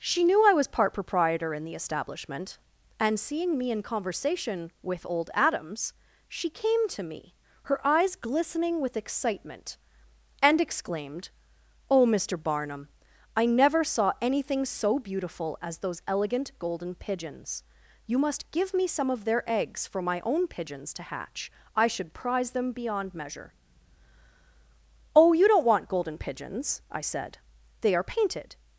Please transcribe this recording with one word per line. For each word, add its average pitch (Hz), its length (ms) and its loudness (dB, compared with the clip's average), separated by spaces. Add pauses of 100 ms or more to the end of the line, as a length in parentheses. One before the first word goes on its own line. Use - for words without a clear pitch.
She - 200 2
knew 392 200 6
I 415 100 8
was 294 140 4
part - 280 2
proprietor 165 580 0
in 151 100 -6
the 165 120 -10
establishment, 151 800 -6 (420)
and 214 200 2
seeing 330 360 -2
me 254 140 -2
in 220 140 -2
conversation 185 880 -4 (100)
with 180 240 -6
Old 170 300 -4
Adams, 220 580 0 (340)
she - 220 -6
came 453 380 0
to - 160 -6
me, 160 320 -12 (300)
her - 200 0
eyes 330 300 2
glistening 330 680 -2
with 254 160 -4
excitement, - 800 -4 (640)
and 302 180 6
exclaimed 160 680 -4 (580)
"Oh, 262 200 6
Mister 208 280 2
Barnum, 147 540 -4 (480)
I 226 80 4
never 269 380 4
saw 202 300 4 (100)
anything 269 420 0
so 226 320 2
beautiful 180 640 -6
as 165 160 -8
those 180 300 -6
elegant 208 500 -2
"Golden 170 380 -6
Pigeons"; 160 680 -8 (440)
you 240 100 0
must 285 320 -2
give 370 240 -2
me 370 140 2
some 262 240 0
of 226 140 -4
their 226 220 0
eggs 202 380 -2
for - 160 -6
my 175 200 -2
own 330 260 0
pigeons 147 480 -8
to 175 80 -12
hatch; - 480 -10 (240)
I 220 100 4
should 190 300 -6
prize 247 420 -2
them 254 140 -2
beyond 208 420 -6
measure." 151 400 -12 (1600)
"Oh, 330 180 10
you 339 140 6
don't 359 220 6
want 208 200 2
'Golden 165 280 -2
Pigeons,'" 143 720 -4
I 156 140 -6
said; - 380 -6 (420)
"they 202 120 4
are 175 100 2
painted." - 520 -2 (220)